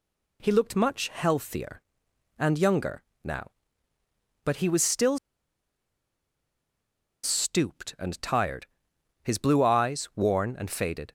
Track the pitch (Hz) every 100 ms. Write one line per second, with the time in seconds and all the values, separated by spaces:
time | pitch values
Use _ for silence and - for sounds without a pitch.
0 | _ _ _ _ - 208 220 190 226 -
1 | - - 170 151 - - - - _ _
2 | _ _ _ - 151 151 190 180 - -
3 | _ _ - 71 - _ _ _ _ _
4 | _ _ _ _ - 139 180 165 - -
5 | 247 277 _ _ _ _ _ _ _ _
6 | _ _ _ _ _ _ _ _ _ _
7 | _ _ - - - 180 120 _ - -
8 | 92 - - 123 92 65 - _ _ _
9 | _ _ - 107 139 143 123 117 120 143
10 | - - 104 95 104 127 101 - 90 80
11 | 73